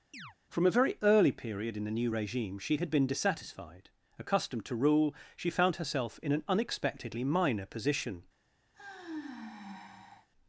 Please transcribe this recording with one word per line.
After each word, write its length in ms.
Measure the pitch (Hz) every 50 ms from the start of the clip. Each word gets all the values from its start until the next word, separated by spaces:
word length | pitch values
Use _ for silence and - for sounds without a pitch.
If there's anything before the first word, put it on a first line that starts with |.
| _ _ - - 1077 - - _ _ _
From 160 | - - 170
a 60 | 180
very 260 | 160 240 262 269 - - 208
early 280 | 208 214 214 190 143
period 460 | - - - 117 104 98 110 117 104
in 80 | 107 104
the 60 | 107
new 180 | 107 117 120
regime 500 | 120 110 110 107 98 117 127 113 92 95
she 200 | 98 - - 156
had 120 | 143 170 147
been 160 | 151 147 135
dissatisfied. 840 | 127 131 - - 196 165 - - - - - 87 78 85 92 _ - _ _ _ _ _
Accustomed 460 | - 139 - 196 190 - - - 117 107
to 100 | - 127
rule, 380 | 113 131 151 151 151 156 151 143 - - - -
she 140 | - - 175
found 260 | - - 180 185 165
herself 440 | - 170 - - 139 120 110 - - -
in 80 | 151
an 140 | 143 156 -
unexpectedly 760 | - 185 196 233 - - - - 139 - - - 117 - 117 131
minor 400 | 139 156 185 180 151 117 101 95
position. 580 | - - 117 104 143 139 - - 123 98 87 - _ _ _ _ _ _ _ _ _ _ _ 403 403 392 381 359 339 320 302 277 269 240 233 220 220 220 208 202 196 196 185 185 196 - - - - - - _ _ _ _ _